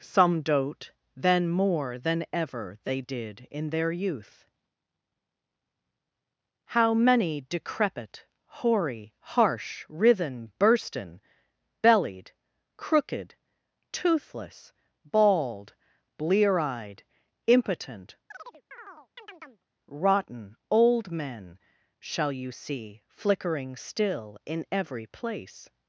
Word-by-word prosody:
Some 175 -4 +4
dote 145 -1 -1 0.2
then 180 +5 +3
more 170 -8 0
than 165 +5 -1
ever 120 - -5
they 130 0 -3
did 125 -3 -9
in 150 +1 -5
their 160 +1 0
youth. 170 - -6 2.2
How 230 -1 +4
many 225 - +3
decrepit, 190 +4 -4 0.4
hoary, 145 - 0
harsh, - - 0
writhen, 155 - +2
bursten 220 +4 +2 0.6
bellied, 200 - +4 0.5
crooked, 305 -2 -1 0.6
toothless, 330 -4 -2 0.3
bald, 150 - +2 0.4
blear 190 +4 +3
eyed, 120 -10 -5 0.4
impotent, 180 - +1 1.7
rotten, 145 - -1
old 230 -2 +4
men 120 - -8 0.4
shall 145 -2 -2
you 130 -1 -7
see 115 -5 -9
flickering 165 -10 -2
still 115 - -3
in 160 +1 -5
every 130 -13 -3
place? 230 - -9
160 Hz, 85 wpm, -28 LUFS, 125-200 Hz, 2.2 s, Some